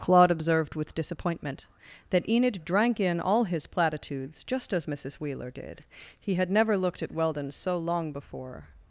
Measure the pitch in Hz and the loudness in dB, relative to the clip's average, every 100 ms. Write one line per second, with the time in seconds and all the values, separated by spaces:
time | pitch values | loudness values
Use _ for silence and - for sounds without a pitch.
0 | - 180 175 165 160 160 151 156 151 - | 6 8 8 4 2 2 0 -6 -4 -4
1 | 160 165 175 165 151 135 - _ - - | -6 -4 -4 -4 -6 -8 -12 _ -20 -20
2 | - 180 - 233 254 202 156 190 240 220 | 0 0 4 4 2 0 0 2 4 2
3 | 185 170 - 220 202 170 - - 165 156 | 0 2 2 2 2 -2 -2 0 0 0
4 | - 139 135 - - 254 - 180 156 147 | -6 -6 -8 -12 -6 -4 -2 -2 -2 -6
5 | 139 - 151 131 127 - - - - - | -6 -6 -6 -6 -8 -10 -14 -14 -18 -20
6 | - - - 180 180 202 220 196 185 - | -20 -10 -2 0 2 2 4 2 0 -2
7 | 156 156 160 147 143 - 190 180 165 170 | -6 0 0 0 -6 -4 -2 -2 0 -2
8 | 160 139 - 131 127 131 143 - - | -2 -6 -10 -12 -12 -14 -16 -20 -20